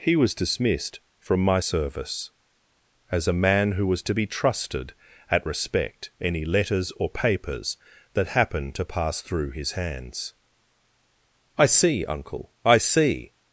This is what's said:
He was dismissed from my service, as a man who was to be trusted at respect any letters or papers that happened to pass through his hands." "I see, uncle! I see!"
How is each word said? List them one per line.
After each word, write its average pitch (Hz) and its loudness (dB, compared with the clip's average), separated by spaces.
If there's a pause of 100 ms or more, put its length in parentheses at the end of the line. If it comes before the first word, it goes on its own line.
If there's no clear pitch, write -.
He 165 2
was 135 4
dismissed - -2 (200)
from 92 0
my 95 4
service, 76 -4 (800)
as 87 0
a 92 2
man 95 2
who 98 -2
was 92 0
to 104 -2
be 107 0
trusted - -4 (380)
at 85 0
respect - -4 (100)
any 85 -2
letters 92 0
or 92 -2
papers 76 -4 (380)
that 95 0
happened 76 0
to 92 -4
pass 80 -2
through 76 -4
his 73 -6
hands." 67 -8 (1200)
"I 151 6
see, 135 4
uncle! - -8 (160)
I 117 8
see!" 113 2 (200)